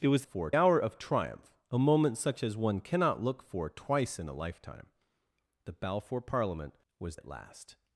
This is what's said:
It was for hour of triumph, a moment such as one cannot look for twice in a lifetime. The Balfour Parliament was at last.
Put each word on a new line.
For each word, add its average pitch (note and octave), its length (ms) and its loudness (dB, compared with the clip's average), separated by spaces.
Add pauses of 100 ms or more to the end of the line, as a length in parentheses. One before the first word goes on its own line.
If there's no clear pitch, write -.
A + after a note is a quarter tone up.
It C#3 60 4
was C#3 160 6
for E2+ 340 -4
hour E3+ 240 6
of G#2+ 180 -2
triumph, D#2 560 -4 (160)
a A#2+ 80 0
moment D3 400 4
such - 240 -4
as A2 140 -2
one G#2+ 240 0
cannot E3+ 420 0
look C3 180 -2
for E2 300 -6
twice - 480 -2
in E2+ 100 -8
a C#2 60 -10
lifetime. D#2+ 540 -10 (760)
The - 80 -12
Balfour G#2 500 -6
Parliament F2+ 520 -4 (240)
was E2+ 180 -8
at - 100 -20
last. A1+ 500 -18 (200)